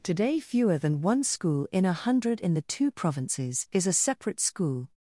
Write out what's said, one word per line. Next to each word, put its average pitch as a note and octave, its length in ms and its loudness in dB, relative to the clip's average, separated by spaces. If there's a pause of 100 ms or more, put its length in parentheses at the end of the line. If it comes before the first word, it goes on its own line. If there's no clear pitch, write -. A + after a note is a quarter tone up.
Today A3 360 0
fewer A3+ 400 2
than D3+ 240 0
one A#3+ 200 2
school D3+ 480 0
in F#3 140 2
a F#3 80 2
hundred A#3 460 0
in E3+ 160 0
the D#3 80 0
two - 260 0
provinces C3+ 800 -4
is F3+ 140 0
a F#3+ 80 2
separate - 460 -2
school. C3+ 520 -2 (180)